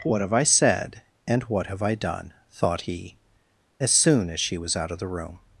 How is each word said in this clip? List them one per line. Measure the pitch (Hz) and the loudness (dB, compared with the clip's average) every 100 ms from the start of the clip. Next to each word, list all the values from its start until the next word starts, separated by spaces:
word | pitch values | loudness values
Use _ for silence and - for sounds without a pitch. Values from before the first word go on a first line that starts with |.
"What | - 107 | 0 0
have | 95 | 2
I | 113 | 2
said | 147 - 135 98 95 - _ _ - | 4 6 6 4 -4 -12 _ _ 0
and | 120 | 0
what | 120 101 92 | 0 -4 -4
have | 95 | -4
I | 104 | -4
done?" | 110 92 87 82 _ _ | -2 -4 -6 -10 _ _
thought | - 95 85 | -2 0 0
he, | - 90 95 _ _ _ _ _ _ _ | -6 -10 -12 _ _ _ _ _ _ _
as | 127 | 2
soon | - 165 139 87 | 4 6 4 0
as | 80 | -4
she | - 87 | -4 -4
was | 85 | -4
out | 87 82 | -4 -4
of | 87 | -6
the | 95 | -6
room. | 90 82 87 _ _ | -6 -10 -14 _ _